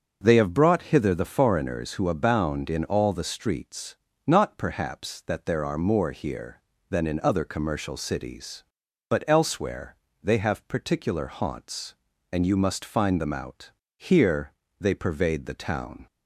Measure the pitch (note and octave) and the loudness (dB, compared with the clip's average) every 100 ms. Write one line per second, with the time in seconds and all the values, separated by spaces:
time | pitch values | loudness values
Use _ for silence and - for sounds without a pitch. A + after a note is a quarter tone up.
0 | _ _ G#2+ A#2 G2+ F#2 D#3+ F3 - D3+ | _ _ 6 8 6 4 4 4 2 2
1 | G#2 E2+ F2+ - B2+ E2+ C2 A#1+ A#1+ - | 4 0 -2 2 4 2 -2 -6 -8 -2
2 | F2 D#2+ A#2 A#2 E2 C#2+ C#2 D#2+ D#2 G#2 | -2 0 2 2 0 -2 -2 -4 0 2
3 | G#2 E2+ D#2+ - A2+ C#2+ - - - - | 2 0 -6 -4 -4 -4 -6 -14 -14 -18
4 | _ _ - F3+ G#3+ - F#2+ - C#2+ D2 | _ _ 2 4 2 -4 -6 -4 -8 -8
5 | - - - D#2+ - D#2+ C#2+ D2+ F2+ A2 | -14 -14 -8 -6 -2 -2 -2 -2 0 2
6 | D#2+ C2 D2 A#1 A#1+ - _ _ _ F2 | 0 -4 -8 -8 -10 -16 _ _ _ -2
7 | D#2+ D#2 C#3 F#2+ D2 - D#2 D2+ - C#2 | -2 0 0 0 -4 -4 -4 -4 -8 -10
8 | - D#2 B1+ A#1+ - - _ _ _ _ | -6 -6 -6 -12 -16 -16 _ _ _ _
9 | _ A2+ - D#3 D#3 - C2+ B1 D2 _ | _ -2 2 2 2 -4 -8 -8 -14 _
10 | _ _ F2+ A2+ G#2+ G2 _ B2+ - E3 | _ _ 0 2 2 -2 _ -8 -2 -4
11 | - E2 C2 - E2+ A#1+ - - - _ | -2 -4 -6 -4 -6 -6 -12 -12 -12 _
12 | _ _ _ F2+ F2+ G2 G2 - - A#2 | _ _ _ 0 2 2 2 -2 -4 0
13 | G2+ F2+ D2+ C#2 C2 _ - _ _ _ | 2 2 0 -6 -8 _ -20 _ _ _
14 | - F3+ G2+ D2 D2 _ _ _ G2 F2+ | 4 6 6 2 -4 _ _ _ -2 0
15 | F#2+ D2+ E2+ D#2 B1+ C2+ - D2 B1 C2+ | -4 0 0 0 -6 -10 -6 -6 -6 -14
16 | - _ | -20 _